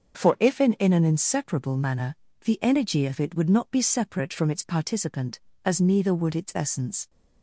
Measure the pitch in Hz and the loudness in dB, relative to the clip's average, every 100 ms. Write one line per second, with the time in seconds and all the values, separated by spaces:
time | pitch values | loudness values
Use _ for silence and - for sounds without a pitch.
0 | _ - 180 - 247 - 269 208 196 175 | _ 0 0 4 0 2 0 2 2 4
1 | 160 156 - 269 - 143 135 135 139 127 | 2 0 -2 -4 -4 -6 -4 -4 -4 -4
2 | 127 - _ _ - 220 233 277 220 156 | -6 -10 _ _ -4 0 2 2 2 0
3 | 135 131 151 160 160 214 - 262 - - | 0 0 -2 0 4 4 2 -2 0 -2
4 | 214 - 139 - 156 147 - 170 156 226 | -2 -4 -6 -2 -2 -2 -4 -4 -2 -4
5 | 156 135 127 - - _ 190 180 180 196 | -4 -4 -6 -8 -20 _ -4 2 2 2
6 | 190 175 165 160 - 185 147 - 123 - | 2 0 -2 -4 -6 -6 -4 -4 -6 -8
7 | - _ _ _ | -14 _ _ _